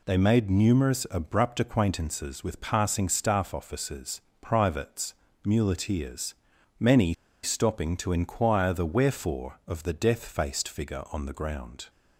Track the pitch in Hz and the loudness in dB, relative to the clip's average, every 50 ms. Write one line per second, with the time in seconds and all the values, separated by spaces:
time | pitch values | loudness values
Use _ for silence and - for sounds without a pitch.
0 | _ - 95 92 95 101 117 123 110 98 95 98 107 113 120 131 135 135 131 127 | _ 0 2 4 4 6 6 4 4 4 4 6 6 6 6 6 4 2 0 -2
1 | - - - 90 78 - - 101 120 120 - - 117 - - 113 104 98 85 - | -4 -4 -4 -4 -4 0 2 2 2 2 0 -4 -4 -2 0 0 2 2 0 -2
2 | 80 76 - - 76 71 69 - - 92 - - - - - 110 104 101 - - | -4 -6 -6 -6 -8 -10 -10 -8 -8 -8 -8 -8 -6 -2 0 2 2 0 0 -2
3 | 98 87 - - - 117 104 101 92 - - 69 - - - - - - 76 69 | -2 0 -2 -2 0 0 0 0 -2 -2 -6 -10 -8 -10 -10 -10 -8 -10 -10 -12
4 | 64 - - - _ _ _ _ - - 117 113 104 92 71 71 - - _ - | -10 -12 -12 -12 _ _ _ _ -4 0 2 4 4 2 2 -2 -8 -8 _ -10
5 | - - - _ _ _ _ _ _ 101 107 117 110 98 90 - - - 101 85 | -10 -10 -10 _ _ _ _ _ _ 2 2 4 4 2 0 -2 -2 -4 -2 -4
6 | 71 62 62 - - - - _ _ _ _ _ _ _ _ _ 110 117 135 131 | -4 -6 -8 -10 -10 -10 -12 _ _ _ _ _ _ _ _ _ 4 6 6 6
7 | 95 85 82 _ _ _ _ _ - - - - 117 110 - - 80 80 87 - | 6 4 0 _ _ _ _ _ -8 -8 -2 2 0 0 0 0 -4 -4 -4 -4
8 | - 92 87 85 87 - - - 120 113 107 98 92 92 90 85 87 80 80 120 | -2 -2 0 -2 -2 -4 -2 -2 0 2 2 2 2 0 0 0 -2 0 0 2
9 | 135 139 131 - - 90 71 64 64 65 - _ _ - 90 78 - 87 80 - | 2 0 0 -2 -6 -6 -4 -4 -8 -12 -14 _ _ -10 -10 -6 -4 -6 -4 0
10 | - 113 117 - - - - - 78 71 - - - - - - 95 - - 67 | 2 0 0 0 -6 -8 -4 -4 -4 -4 -4 -8 -8 -8 -8 -10 -10 -8 -8 -10
11 | - - - 78 71 67 71 - 76 76 76 69 60 58 60 - - - _ _ | -10 -8 -8 -8 -6 -8 -6 -6 -6 -6 -6 -6 -10 -12 -16 -18 -18 -20 _ _
12 | _ _ _ | _ _ _